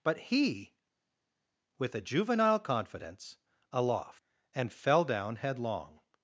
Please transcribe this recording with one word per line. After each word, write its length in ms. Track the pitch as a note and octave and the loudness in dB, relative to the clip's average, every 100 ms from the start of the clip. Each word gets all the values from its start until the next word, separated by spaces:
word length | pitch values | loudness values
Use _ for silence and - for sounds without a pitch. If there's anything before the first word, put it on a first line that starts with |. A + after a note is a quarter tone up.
But 140 | D#3+ D#3+ | 0 -2
he, 600 | - B3+ C4+ G2+ G2 _ _ _ _ _ _ _ _ _ _ _ | 0 2 2 -2 -10 _ _ _ _ _ _ _ _ _ _ _
with 160 | B2+ | -4
a 80 | A2+ | -4
juvenile 580 | F#2 C3+ G#3+ A3+ A3 G#3+ | -2 -2 0 2 4 2
confidence, 760 | - A#2+ G#2 - E2 F2+ - - _ _ _ | 0 -2 -2 -12 -14 -14 -20 -20 _ _ _
aloft, 500 | B2+ B2 A2 - - _ _ _ | 0 2 0 -4 -18 _ _ _
and 180 | C3+ A#2+ | -4 -4
fell 320 | - D3 D#3 | -2 4 4
down 320 | D#3 G#2+ G#2 A2+ | 4 -2 -2 -4
headlong. 640 | C#3 B2 A#2 G2 D2+ D2+ _ _ | -6 -4 -4 -4 -8 -20 _ _